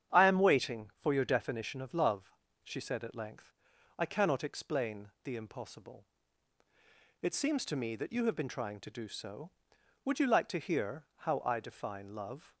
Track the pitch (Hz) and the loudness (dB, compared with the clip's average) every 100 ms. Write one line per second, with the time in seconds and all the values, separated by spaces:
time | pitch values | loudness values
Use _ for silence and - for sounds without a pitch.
0 | _ 180 190 190 196 139 - 113 107 _ | _ 8 8 8 6 6 2 -6 -10 _
1 | 156 139 127 127 - 117 110 135 127 170 | 0 2 4 2 2 -4 -4 -6 -4 2
2 | 135 101 - _ _ _ - 135 - 123 | 2 2 -6 _ _ _ -10 -10 -4 -6
3 | 117 113 107 - - _ _ _ _ - | -6 -8 -10 -10 -20 _ _ _ _ -6
4 | 170 - 190 135 147 - - 147 117 104 | -4 2 2 2 -2 -8 -2 0 0 -4
5 | 101 _ - 120 110 - 110 - 104 123 | -12 _ -8 -8 -8 -12 -12 -14 -16 -18
6 | _ _ _ _ _ _ _ _ _ - | _ _ _ _ _ _ _ _ _ -20
7 | _ _ 180 - 277 294 - 139 117 113 | _ _ -4 -2 0 0 -2 -2 -2 -4
8 | 147 233 233 165 135 - 107 104 - 113 | -4 0 0 0 -4 -4 -6 -6 -10 -10
9 | 110 - 104 107 165 _ _ _ _ _ | -8 -8 -10 -10 -14 _ _ _ _ _
10 | - 277 269 208 - 170 - 151 101 151 | -4 0 4 4 2 -6 0 0 0 -6
11 | - _ - 143 123 117 113 - 113 98 | -14 _ -2 0 0 -2 -4 -10 -8 -8
12 | 101 107 101 139 - _ | -10 -10 -10 -10 -14 _